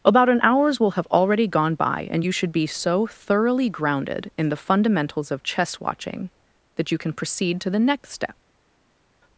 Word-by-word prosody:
About 250 Hz, +5 st, +7 dB
an 240 Hz, -1 st, +4 dB
hours 275 Hz, +3 st, +4 dB
will 215 Hz, -3 st, +3 dB
have 175 Hz, -3 st, -3 dB
already 210 Hz, +4 st, +3 dB
gone 160 Hz, -1 st, +1 dB
by -, -, -1 dB
and 165 Hz, -, 0 dB
you 180 Hz, +2 st, -1 dB
should 185 Hz, -1 st, -1 dB
be 160 Hz, -1 st, 0 dB
so 180 Hz, +7 st, 0 dB
thoroughly 235 Hz, +6 st, +1 dB
grounded 150 Hz, +1 st, -3 dB
in 160 Hz, -2 st, 0 dB
the 150 Hz, -, -1 dB
fundamentals 155 Hz, -5 st, 0 dB
of 140 Hz, -1 st, -4 dB
chess 180 Hz, +3 st, -2 dB
watching 210 Hz, -3 st, -7 dB, 0.5 s
that 165 Hz, +1 st, -3 dB
you 165 Hz, -, +1 dB
can 160 Hz, -1 st, -5 dB
proceed 175 Hz, +3 st, -3 dB
to 190 Hz, -, -3 dB
the 210 Hz, +3 st, 0 dB
next 275 Hz, +3 st, +1 dB
step. -, -, -7 dB
185 Hz, 185 wpm, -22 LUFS, 160-225 Hz, 0.5 s, About